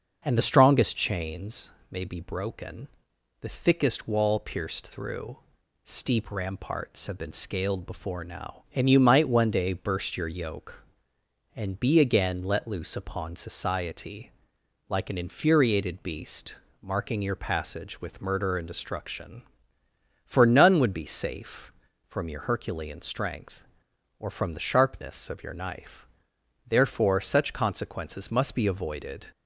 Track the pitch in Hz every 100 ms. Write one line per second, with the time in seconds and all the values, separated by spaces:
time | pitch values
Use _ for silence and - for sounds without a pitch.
0 | _ _ 151 117 - 139 131 131 110 -
1 | - 95 80 85 101 - - _ _ 95
2 | 92 90 85 87 107 - - 101 139 _
3 | _ _ _ _ 110 - - 165 135 -
4 | - 107 107 107 - 95 78 - - -
5 | 113 95 - 131 _ _ _ _ - -
6 | - 117 - 98 92 98 - 85 82 -
7 | - 92 82 - - 95 95 98 87 95
8 | 98 90 85 87 78 - _ - 131 135
9 | 127 135 147 117 113 101 90 90 104 95
10 | - - 82 85 80 80 - - _ _
11 | _ _ _ _ _ - 101 95 123 160
12 | 135 107 92 92 92 101 117 95 - -
13 | - - 82 87 - - 98 92 87 -
14 | 82 101 - _ _ _ _ _ _ 95
15 | - 92 90 - 151 160 123 101 98 87
16 | 87 78 80 - - - _ _ 92 98
17 | - 107 98 95 - 85 - - - -
18 | 85 - 95 95 95 90 85 - - 82
19 | - - 80 117 - _ _ _ _ _
20 | _ _ _ 135 120 123 180 180 120 90
21 | 78 - 76 65 - - - _ _ _
22 | _ 104 82 73 - 117 - 82 78 73
23 | - - 98 73 - - _ _ _ _
24 | _ _ 104 - 95 78 - 131 131 -
25 | 67 - - - 76 82 92 - - -
26 | - _ _ _ _ _ - 113 131 -
27 | 104 95 - 147 - - 110 - - -
28 | 80 - - 117 139 - 101 95 80 76
29 | 69 71 - _